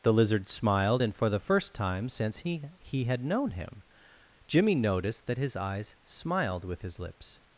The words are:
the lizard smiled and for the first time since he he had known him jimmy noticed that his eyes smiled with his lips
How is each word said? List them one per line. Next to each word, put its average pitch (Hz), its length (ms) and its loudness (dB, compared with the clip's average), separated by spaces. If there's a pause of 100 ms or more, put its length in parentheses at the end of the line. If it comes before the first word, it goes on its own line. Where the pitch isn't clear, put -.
the 113 100 6
lizard 107 340 4
smiled 104 560 2
and 110 120 0
for 113 160 0
the 101 120 0
first - 340 0
time 98 340 -2
since 110 300 -4
he 165 260 -6 (140)
he 131 260 -4
had 123 200 -2
known 226 260 0
him 90 320 -10 (640)
jimmy 196 280 4
noticed 101 520 0
that 123 120 -2
his 135 180 -4
eyes 98 480 -6
smiled 131 600 -4
with 90 180 -6
his 90 160 -8
lips - 420 -12 (160)